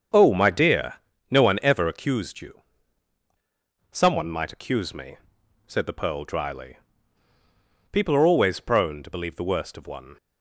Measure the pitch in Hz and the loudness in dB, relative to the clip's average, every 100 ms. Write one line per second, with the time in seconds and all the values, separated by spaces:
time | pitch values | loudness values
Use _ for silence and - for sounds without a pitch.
0 | _ 208 180 92 101 90 165 92 62 - | _ 6 6 6 2 4 2 2 -4 -14
1 | _ _ _ 135 113 98 139 135 82 - | _ _ _ 4 4 4 0 2 -2 -4
2 | 143 127 85 - - - _ _ _ _ | -4 -4 -6 -12 -18 -20 _ _ _ _
3 | _ _ _ _ _ _ _ _ _ - | _ _ _ _ _ _ _ _ _ 2
4 | 180 107 82 82 80 - - 123 85 78 | 2 2 -4 -6 -6 -10 -4 -2 -2 -10
5 | 65 - _ _ _ _ _ - - - | -16 -20 _ _ _ _ _ -6 -4 -6
6 | 90 73 73 82 73 67 65 - _ _ | -6 -6 -6 -6 -6 -10 -16 -20 _ _
7 | _ _ _ _ _ _ _ _ _ 202 | _ _ _ _ _ _ _ _ _ -2
8 | 202 143 165 165 98 87 - 117 82 73 | 0 2 4 4 2 0 0 0 0 -6
9 | - 87 87 - 90 87 76 - 71 69 | -10 -8 -8 -6 -2 -2 -4 -14 -14 -14
10 | 65 71 _ _ | -16 -20 _ _